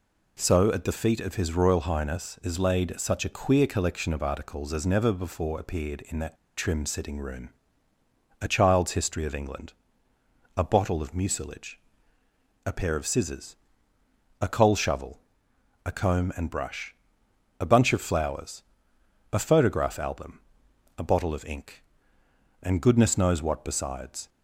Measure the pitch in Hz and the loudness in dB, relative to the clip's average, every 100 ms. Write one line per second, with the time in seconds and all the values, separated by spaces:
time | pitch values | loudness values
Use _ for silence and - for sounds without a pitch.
0 | _ _ _ - - 90 107 95 95 - | _ _ _ -6 4 4 4 2 -4 -2
1 | 113 113 95 - 82 82 92 90 87 78 | 0 0 -4 -4 -2 4 4 4 2 -2
2 | 76 80 - - 92 82 92 92 87 - | -2 -6 -8 -10 -8 0 0 2 -2 -4
3 | - 92 - - - 139 135 107 90 - | -4 -4 -4 -6 2 2 2 0 -2 -2
4 | - 76 71 71 - 76 73 80 90 101 | -4 -2 -4 -4 -8 -10 -6 -2 2 2
5 | 117 92 87 - 80 78 - 87 76 71 | 2 0 -6 -6 -6 -6 -6 -6 -6 -8
6 | - 80 80 _ _ - - 78 73 - | -8 -6 -6 _ _ -6 -2 -2 -4 -6
7 | 76 73 67 64 62 _ _ _ _ _ | -8 -8 -8 -10 -14 _ _ _ _ _
8 | _ _ _ _ 98 - 95 92 87 - | _ _ _ _ -4 4 6 6 2 -2
9 | - - 78 71 69 69 82 _ _ _ | -2 -4 -4 -6 -8 -10 -14 _ _ _
10 | _ _ _ _ _ - 85 107 101 82 | _ _ _ _ _ -4 2 2 2 -4
11 | 71 87 95 - 73 73 - - _ _ | -4 -2 -2 -2 -8 -12 -16 -20 _ _
12 | _ _ _ _ _ _ - - 90 78 | _ _ _ _ _ _ -8 -2 -2 -2
13 | - 131 82 67 - - _ _ _ _ | 0 -2 -2 -8 -14 -20 _ _ _ _
14 | _ _ _ _ 95 - 107 101 - 69 | _ _ _ _ -4 6 6 6 0 -2
15 | 65 - _ _ _ _ _ _ - - | -6 -16 _ _ _ _ _ _ -10 -2
16 | 98 90 90 - 80 76 64 - - _ | 0 2 0 -4 -6 -4 -8 -10 -14 _
17 | _ _ _ _ _ _ 85 117 131 107 | _ _ _ _ _ _ 6 6 6 2
18 | - 85 76 69 - - _ _ _ _ | 0 0 0 -6 -12 -20 _ _ _ _
19 | _ _ _ 110 - 160 120 - 69 - | _ _ _ -4 4 4 4 2 -2 -4
20 | 71 71 - - _ _ _ _ _ - | -8 -8 -14 -20 _ _ _ _ _ -12
21 | 85 90 87 76 76 71 - - _ _ | 2 2 2 -4 -6 -10 -12 -20 _ _
22 | _ _ _ _ _ _ 92 92 123 117 | _ _ _ _ _ _ 0 4 6 6
23 | 113 - 90 85 78 76 - - 69 65 | 4 4 2 2 0 -4 -4 -6 -6 -8
24 | 64 - - _ | -12 -14 -16 _